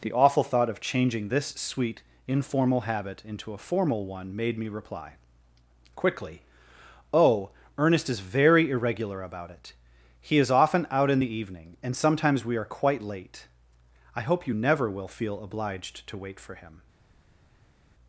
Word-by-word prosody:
The 110 - -6
awful 140 +3 +6
thought 120 -2 +1
of 105 - -7
changing 125 -5 -1
this 145 +5 -1
sweet, 120 - -4 0.3
informal 130 -2 +1
habit 105 -3 -5
into 110 0 -10
a 100 - -11
formal 145 - -1
one 95 +1 -11
made 115 0 -2
me 110 0 -6
reply 105 0 -11 0.8
quickly: - - -3 0.7
"Oh, 100 -3 +5 0.3
Ernest 160 +1 +3
is 120 -6 -2
very 145 - +5
irregular 115 -6 -3
about 90 -2 -12
it. 85 - -19 0.5
He 150 - +2
is 130 -2 +4
often 155 +5 +5
out 140 +1 +2
in 135 - +4
the 130 -4 0
evening, 90 -6 -10
and 125 0 -5
sometimes 150 -4 +2
we 120 0 -2
are 105 - -5
quite 140 +2 0
late. 100 -3 -12 0.7
I - - -5
hope 175 +2 -1
you 125 - -2
never 125 +2 +2
will 95 -1 -8
feel 105 +1 -7
obliged 105 -3 -8
to 105 - -10
wait 95 0 -13
for 95 - -15
him." 85 -1 -22
115 Hz, 160 wpm, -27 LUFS, 100-140 Hz, 0.8 s, awful